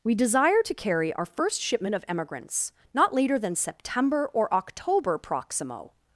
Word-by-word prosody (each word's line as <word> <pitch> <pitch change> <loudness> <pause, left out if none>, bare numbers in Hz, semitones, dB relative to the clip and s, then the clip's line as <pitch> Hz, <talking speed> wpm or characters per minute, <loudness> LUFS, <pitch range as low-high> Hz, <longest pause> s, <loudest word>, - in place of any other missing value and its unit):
We 230 +1 +2
desire 265 - +5
to 370 - -3
carry 165 - -1
our 175 - -4
first 415 - -1
shipment 210 - -1
of 195 - -2
emigrants 170 -2 -3 0.2
not 390 - +4
later 270 +1 +3
than 205 -8 -4
September 275 - 0
or 220 -2 +1
October 350 - 0
proximo. - - -6
240 Hz, 155 wpm, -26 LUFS, 185-290 Hz, 0.2 s, desire